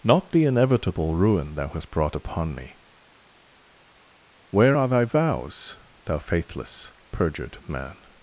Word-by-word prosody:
not 185 +3 +4
the 165 -2 +5
inevitable 120 - +2
ruin 85 -5 +2
thou 70 -2 -4
hast - - -9
brought 75 -2 -1
upon 80 -3 -5
me! 65 0 -14 1.7
Where 125 +8 +6
are 135 -2 +3
thy 125 -1 +4
vows, 155 +6 -1 0.3
thou - - -2
faithless, 85 -1 -4 0.2
perjured - - -3
man? - - -8
110 Hz, 125 wpm, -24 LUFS, 80-130 Hz, 1.7 s, Where